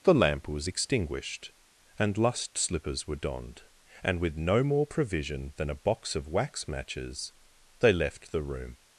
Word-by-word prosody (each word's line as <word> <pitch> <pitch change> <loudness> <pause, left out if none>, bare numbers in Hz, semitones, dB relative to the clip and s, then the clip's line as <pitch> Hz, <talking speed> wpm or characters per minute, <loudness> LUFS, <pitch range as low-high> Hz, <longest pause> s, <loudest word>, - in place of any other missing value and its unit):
The - - +10
lamp 75 -1 +5
was 75 +2 -4
extinguished 90 - -1 0.5
and 105 -1 +2
lust 120 +2 +1
slippers 70 -2 0
were 75 - -4
donned, 65 -4 -7 0.4
and 95 -2 +1
with 85 -3 -1
no 95 +11 +4
more 145 +1 +3
provision 75 - -2
than 80 - -2
a 75 - -3
box 70 - -1
of - - -3
wax - - -1
matches 65 -1 -6 0.5
they - - +9
left - - -2
the - - 0
room. 65 -4 -8
75 Hz, 160 wpm, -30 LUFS, 70-100 Hz, 0.5 s, The